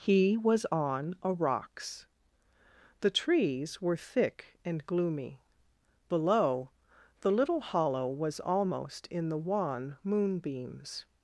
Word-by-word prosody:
He 195 0 +6
was 225 -1 +3
on 145 +1 0
a 185 0 +1
rocks. 175 - -3 1.0
The 205 - +5
trees 185 - +2
were 175 -1 +1
thick 245 - -2
and 165 -4 -4
gloomy. 155 -8 -2 0.7
Below, 160 - +3 0.5
the 195 - +2
little 275 - +3
hollow 135 - 0
was 150 +3 -3
almost 185 -4 -1
in 170 -2 -3
the 160 - -2
wan 145 -7 -2
moonbeams. 180 - -3
175 Hz, 110 wpm, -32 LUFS, 145-200 Hz, 1.0 s, He